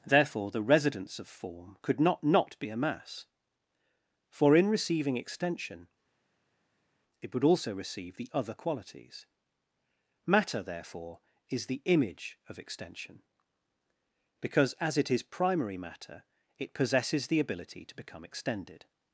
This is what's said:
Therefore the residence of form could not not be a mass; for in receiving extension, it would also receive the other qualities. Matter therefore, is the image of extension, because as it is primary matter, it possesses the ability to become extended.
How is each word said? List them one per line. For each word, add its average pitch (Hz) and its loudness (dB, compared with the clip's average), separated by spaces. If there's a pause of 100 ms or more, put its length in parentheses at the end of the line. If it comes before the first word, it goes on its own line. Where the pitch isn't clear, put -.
Therefore 135 4
the 107 -2
residence 131 4
of 90 -14
form 87 -14
could - 0
not 165 2
not 156 4
be 123 -6
a 110 -6
mass; 127 -6 (1040)
for 147 6
in 180 8
receiving 165 0
extension, 120 -6 (1300)
it 104 -12
would 127 2
also 147 4
receive 92 -10
the - -8
other 113 -2
qualities. - -10 (1000)
Matter 185 2
therefore, 85 -12 (280)
is 123 -6
the 135 -6
image 147 0 (120)
of 98 -12
extension, - -14 (1200)
because 131 2
as 160 -2
it 139 0
is 123 2
primary 160 -2
matter, 87 -14 (340)
it - -10
possesses 131 0
the 160 2
ability 87 -6
to - -20
become 82 -16
extended. 92 -8 (300)